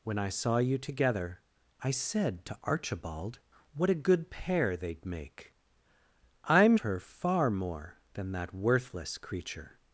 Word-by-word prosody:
When 110 -2 -4
I 100 -1 -1
saw 115 +5 +1
you 125 +2 +2
together 125 - -1 0.4
I 130 - 0
said 130 - -1
to - - -9
Archibald: 85 +9 -4 0.3
'What 175 +6 +1
a 190 - +5
good 165 +2 +3
pair 165 - 0
they'd 85 -1 -8
make!' 85 -5 -10 0.9
I'm 210 +5 +9
her 95 -3 -2
far 170 - 0
more 90 -4 -5 0.2
than 95 -1 -6
that 90 +1 -6
worthless 120 -3 0
creature." - - -9
110 Hz, 140 wpm, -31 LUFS, 90-140 Hz, 0.9 s, I'm